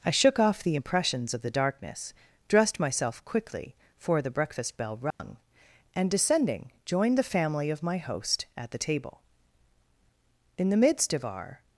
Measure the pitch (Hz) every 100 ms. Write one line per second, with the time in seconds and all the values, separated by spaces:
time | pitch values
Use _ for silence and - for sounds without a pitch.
0 | 180 - 269 262 214 196 175 147 - 180
1 | - 127 117 120 120 135 135 - - -
2 | - - _ _ _ 208 214 - 147 -
3 | 123 - - 226 - 82 127 _ _ _
4 | - 160 131 135 151 - 120 - 110 110
5 | 135 - 101 107 _ _ _ _ _ -
6 | 185 202 - 320 220 104 - _ - 175
7 | 226 254 247 190 156 151 147 151 170 180
8 | 143 98 - - - - 120 120 - 151
9 | - - _ _ _ _ _ _ _ _
10 | _ _ _ _ _ - 185 208 262 320
11 | - 151 123 95 90 - _